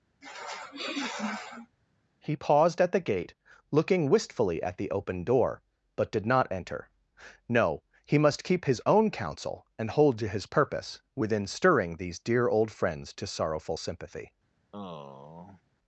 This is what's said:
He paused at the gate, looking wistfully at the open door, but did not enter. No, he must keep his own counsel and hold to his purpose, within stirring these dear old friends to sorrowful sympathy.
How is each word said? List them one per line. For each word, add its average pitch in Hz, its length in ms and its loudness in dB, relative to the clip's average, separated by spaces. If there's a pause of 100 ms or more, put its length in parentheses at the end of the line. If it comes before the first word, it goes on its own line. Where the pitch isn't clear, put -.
(2250)
He 151 120 -2
paused 160 440 4
at 180 120 4
the 196 100 2
gate, 95 320 -2 (380)
looking 160 360 4
wistfully 120 540 2
at 92 160 -6
the 101 140 -4
open 92 320 -4
door, 113 360 2 (360)
but 107 160 -2
did 107 120 0
not 127 280 2
enter. - 360 -8 (600)
No, 101 340 2 (240)
he 151 100 4
must 147 280 4
keep 180 200 0
his 120 220 2
own 202 240 4
counsel - 560 -8 (100)
and 110 140 -6
hold 143 300 4
to 117 80 -4
his 101 180 -6
purpose, - 560 -2 (140)
within 107 320 0
stirring 104 480 2
these 87 240 -8
dear 120 280 2
old 107 220 2
friends 76 440 -4
to - 120 -8
sorrowful 82 500 -4
sympathy. - 600 -10 (1500)